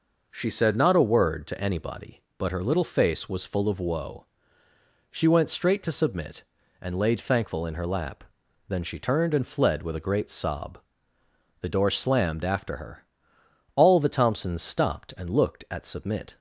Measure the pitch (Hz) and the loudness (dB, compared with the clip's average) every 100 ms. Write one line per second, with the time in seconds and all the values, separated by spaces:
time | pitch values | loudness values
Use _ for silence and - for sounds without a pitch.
0 | _ _ _ - 113 - 113 107 160 180 | _ _ _ -6 -4 2 2 4 4 4
1 | 110 113 85 78 73 - 101 85 - - | 4 4 4 0 -8 -4 -2 -2 -4 -10
2 | - - _ _ 92 90 98 170 170 - | -14 -20 _ _ -4 -2 0 0 0 2
3 | 95 78 - 92 - 104 104 98 87 80 | 2 2 -4 -6 -2 0 0 0 -2 -4
4 | 71 - _ _ _ _ _ _ _ _ | -6 -14 _ _ _ _ _ _ _ _
5 | _ - 160 165 147 - 180 202 - - | _ 0 4 4 2 0 0 0 -2 0
6 | 147 92 76 - _ _ _ _ 92 90 | 0 -2 -8 -12 _ _ _ _ -6 0
7 | 107 117 - 123 107 80 82 80 87 92 | 0 0 0 0 0 -4 -4 -4 -4 -2
8 | 73 - - _ _ _ - 95 85 82 | -4 -10 -20 _ _ _ -6 -4 -4 -6
9 | - 143 170 147 120 - 123 80 82 78 | 0 0 2 0 -2 2 2 2 -4 -4
10 | 95 101 - - 82 71 - - _ _ | -2 -2 -2 -4 -4 -4 -8 -14 _ _
11 | _ _ _ _ _ _ 90 95 101 - | _ _ _ _ _ _ -2 2 2 2
12 | 131 131 87 80 87 98 - 69 - - | 2 2 2 0 -2 -2 -4 -10 -10 -16
13 | _ _ _ _ _ _ _ - 170 180 | _ _ _ _ _ _ _ 4 6 6
14 | 143 - 120 - 95 85 - - 135 - | 2 2 2 2 -4 -4 -4 -2 -2 -2
15 | - - 87 113 135 - - 85 - - | -12 -10 -2 2 0 -2 -12 -10 -8 -8
16 | 95 104 - - | -4 -6 -8 -18